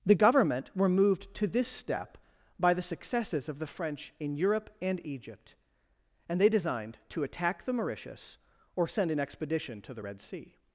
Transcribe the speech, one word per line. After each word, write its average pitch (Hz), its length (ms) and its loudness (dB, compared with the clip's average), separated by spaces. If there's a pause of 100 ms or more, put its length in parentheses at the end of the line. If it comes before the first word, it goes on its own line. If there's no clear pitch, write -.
The 202 100 8
Government 165 600 4
were 190 140 4
moved 190 460 2
to 208 120 0
this 226 200 0
step - 500 -6 (420)
by 175 140 4
the 175 80 0
successes 175 680 -4
of 143 120 -8
the 156 80 -6
French 151 520 -8
in 147 160 -4
Europe 208 340 0 (120)
and 185 240 -4
Egypt, 127 500 -12 (720)
and 175 120 -2
they 202 100 8
designed 135 500 -2 (100)
to 180 140 -4
attack 180 400 -4
the 254 100 -4
Mauritius 123 640 -6 (400)
or 175 100 2
send 175 240 0
an 147 80 0
expedition 143 640 -4
to 127 140 -12
the 107 80 -10
Red 101 200 -8
Sea. - 360 -12 (180)